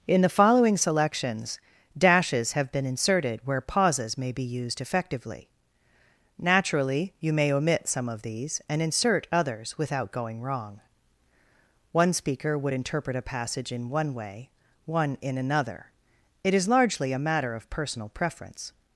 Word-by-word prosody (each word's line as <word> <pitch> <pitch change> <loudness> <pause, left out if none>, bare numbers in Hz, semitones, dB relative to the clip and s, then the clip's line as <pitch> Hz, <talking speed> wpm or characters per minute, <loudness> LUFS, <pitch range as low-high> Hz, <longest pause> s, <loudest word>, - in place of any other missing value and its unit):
In 185 +2 +5
the 185 - +5
following 220 +2 +6
selections 150 -9 0 0.4
dashes 175 -11 +5
have 145 -3 -1
been 135 -1 -2
inserted 130 - +1
where 135 -1 -1
pauses 140 - +1
may 130 -1 -4
be 130 - -6
used 125 0 -5
effectively. 150 -1 -5 0.9
Naturally, 175 -2 +2
you 160 -1 -1
may 145 -1 +3
omit 155 +3 +1
some 125 -2 -1
of 115 -2 -9
these 120 +6 -6
and 150 +2 -1
insert 170 +4 +2
others 130 -10 -1
without 140 -4 -3
going 115 -2 -7
wrong 120 -6 -7 1.1
one 170 +2 +4
speaker 150 -1 -2
would 140 -1 -2
interpret 130 +1 -4
a 130 - -4
passage 120 +1 -5
in 120 0 -7
one 150 0 -2
way, 115 +2 -11 0.3
one 160 -5 -1
in 135 0 -5
another; 130 -2 -2 0.6
it 190 0 +2
is 195 +1 +3
largely 240 - +3
a 130 - -2
matter 145 -5 -1
of 110 - -13
personal 125 -8 -6
preference. 170 +8 -7
140 Hz, 150 wpm, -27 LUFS, 125-165 Hz, 1.1 s, following